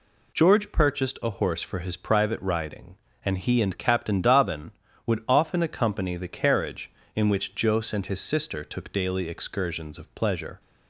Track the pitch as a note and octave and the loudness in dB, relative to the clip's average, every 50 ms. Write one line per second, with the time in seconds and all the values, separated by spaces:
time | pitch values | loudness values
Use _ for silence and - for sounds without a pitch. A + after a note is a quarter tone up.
0 | _ _ _ _ _ _ _ - - F3+ G3+ G#3+ G3 - - - D3+ C#3+ C#3 - | _ _ _ _ _ _ _ 4 6 6 6 4 2 0 2 4 4 4 2 0
1 | C3 B2+ - - - A#2 G2+ - G#2 F2+ E2 - - - - F2+ E2+ F#2 F2 - | -2 -2 -2 -4 -4 -4 0 0 0 0 0 -2 -4 -6 -6 -4 -4 -4 -6 -8
2 | - - A2+ G#2 G#2+ G#2+ A2 - F#2 F#2+ F2 E2 D#2+ D#2 - - - - - _ | 0 2 2 4 4 2 -2 -2 -2 -2 0 0 -2 -6 -10 -14 -16 -18 -20 _
3 | _ _ _ _ _ G2+ G2 F#2 - B2 B2 A#2+ G#2+ G2 F#2 - - - A#2+ A#2+ | _ _ _ _ _ -2 -2 0 0 2 2 4 2 2 0 0 0 0 0 2
4 | - - G#2 F#2+ F2+ A#2+ B2+ C#3 B2+ G2 E2 D2 D2+ - - _ _ _ _ _ | 0 0 0 2 4 4 4 4 4 2 -4 -6 -8 -14 -16 _ _ _ _ _
5 | _ - A#2 A2+ - - B2+ C#3+ D#3+ - - F3 E3+ E3 - - B2 G#2+ G2+ - | _ -2 -2 0 2 2 2 2 2 2 0 -2 -2 -2 0 0 0 0 0 0
6 | F#2 F2+ F2+ F2 F2+ F2 - - - C#3+ C3+ G#2 E2 D2 C#2+ - - - _ _ | -2 -2 -2 -4 -6 -8 -4 -2 2 2 2 2 0 -4 -6 -10 -14 -16 _ _
7 | _ _ _ A2 G#2+ G#2 G2+ F#2+ - - _ - - A2 G#2+ A2 G#2+ - - G2+ | _ _ _ 0 2 2 2 2 -2 -6 _ 0 2 2 2 2 0 -2 -4 -4
8 | G2 - G2 - - - - D#3 - - - D#2 D2 _ - F#2+ F2 - - G2+ | -2 -2 -4 -4 -2 -2 -2 -2 -2 -4 -6 -8 -8 _ -8 -10 -10 -4 -4 -2
9 | F#2 F#2 F#2 F#2+ F2+ D#2+ E2+ - - - - G2+ F#2 F2 E2 - D#2+ D2+ D2+ - | 0 0 0 -2 -2 -4 -6 -6 -8 -6 -4 -4 -2 -2 -4 -6 -8 -8 -10 -12
10 | D#2+ _ _ - A2+ G#2+ F#2+ E2+ E2 - - - _ _ _ _ _ | -14 _ _ -2 0 0 0 -2 -4 -10 -12 -14 _ _ _ _ _